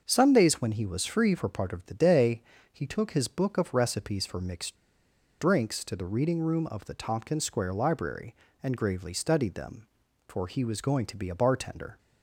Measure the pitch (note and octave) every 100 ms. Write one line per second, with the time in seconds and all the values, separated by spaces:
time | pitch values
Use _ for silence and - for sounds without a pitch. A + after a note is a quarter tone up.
0 | - - C4+ B3+ E3+ - A#2 G#2+ G#2 F2+
1 | - - A3+ E3+ G2 - F#2+ F#2 - -
2 | E3+ D#3+ A#2+ A#2 _ - _ _ C#3+ -
3 | G#3+ D3+ A#2 - F#3+ - E3+ B2+ A#2+ -
4 | - G2 - F2+ F#2 F2+ - _ _ _
5 | _ _ _ _ D#3+ F#3 A2 - - F#2
6 | F2+ G#2+ D#3 E3+ D#3+ D#3+ D#3+ A2 - E3
7 | - A2+ - D#3 - - F#2 G2 C#3 E3
8 | D#2+ G1+ - _ _ _ C3+ B2 G#2 F#2
9 | F2+ F2+ - D#3+ A2 - B1+ G#2 - _
10 | _ _ - G#2 F#2 - A#2 G#2+ - C#3
11 | G#2+ G2+ F#2 F2 B2 C3 - - - -
12 | _ _